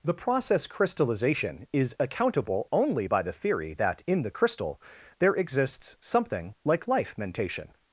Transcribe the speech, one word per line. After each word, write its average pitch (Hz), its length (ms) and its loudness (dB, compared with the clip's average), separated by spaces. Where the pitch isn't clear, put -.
The 170 120 0
process 247 500 2
crystallization 120 1040 0
is 131 280 2
accountable 131 720 0
only 202 340 2
by 98 180 2
the 87 120 -4
theory 87 400 -2
that 95 340 0
in 175 160 0
the 104 80 -4
crystal - 500 -2
there 185 160 4
exists 135 640 -2
something 98 640 -2
like 160 240 2
life 247 300 -2
Mentation. 104 560 -4